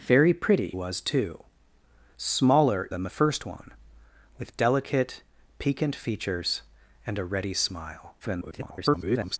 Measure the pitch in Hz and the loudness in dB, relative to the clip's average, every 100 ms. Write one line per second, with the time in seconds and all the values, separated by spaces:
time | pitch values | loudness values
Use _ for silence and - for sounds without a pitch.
0 | - 131 160 165 - 185 90 92 90 92 | 6 6 6 4 2 2 2 -4 -6 -6
1 | - 143 98 - - _ _ _ _ _ | -2 -2 -2 -8 -18 _ _ _ _ _
2 | _ - - - 131 143 143 95 95 90 | _ -12 -6 2 4 6 4 2 -2 -4
3 | 92 - 151 143 101 87 - - - - | -6 2 2 2 -8 -12 -16 -20 -20 -20
4 | - _ _ - 123 - 120 135 131 135 | -20 _ _ -14 -14 2 4 4 2 0
5 | 131 - _ _ _ _ 139 139 151 - | 0 -6 _ _ _ _ -2 0 -2 -2
6 | - 104 - 87 87 - - _ _ _ | -6 -4 -4 -4 -4 -6 -10 _ _ _
7 | - 104 90 98 98 92 - 90 80 78 | -8 -6 -4 -4 -4 -4 -4 -6 -10 -14
8 | - _ - 87 85 - - - - 147 | -18 _ -6 -6 -6 -12 -12 -2 0 0
9 | 131 120 92 | 0 -2 0